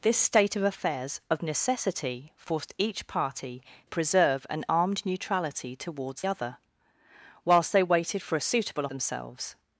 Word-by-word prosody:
This 230 +1 +4
state 220 -2 +5
of 200 - -1
affairs 140 -9 -2
of 160 +1 0
necessity 155 - -1
forced 160 -3 -5
each 205 +1 -1
party 130 -2 -4 0.2
preserve 160 -5 +3
an 155 0 -4
armed 180 +4 +2
neutrality 185 - -3
towards 135 -3 -8
other, 125 -11 -3 0.9
whilst 175 -1 +6
they 195 - +7
waited 180 +2 +2
for 165 - -1
a - - 0
suitable 195 -8 0
themselves. 60 - -5
165 Hz, 135 wpm, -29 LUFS, 135-195 Hz, 0.9 s, they